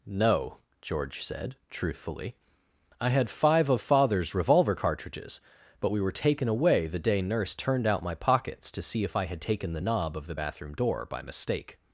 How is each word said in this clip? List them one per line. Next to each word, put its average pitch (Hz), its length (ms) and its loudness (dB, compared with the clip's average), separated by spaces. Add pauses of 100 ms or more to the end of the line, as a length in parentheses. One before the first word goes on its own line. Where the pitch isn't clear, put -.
"No," 98 520 0 (240)
George 71 420 -4
said, - 320 -6 (140)
truthfully. - 680 -6 (640)
"I 123 100 0
had 123 200 2
five 151 400 4
of 127 120 4
father's 107 520 2
revolver 120 420 4
cartridges, - 680 -4 (380)
but 98 120 0
we 104 100 0
were 95 100 0
taken 143 360 0
away 113 400 2
the 85 120 -2
day 101 220 2
Nurse 98 340 -2
turned 131 300 0
out 107 180 2
my 85 120 -4
pockets - 560 0
to 95 100 -6
see 110 220 -2
if 92 120 -4
I 98 100 0
had 82 180 -6
taken 98 320 -2
the 76 80 -4
knob 87 360 -2
of 76 100 -8
the 82 100 -8
bathroom 76 400 -6
door 73 320 -2
by 64 160 -8
mistake." - 580 -6 (140)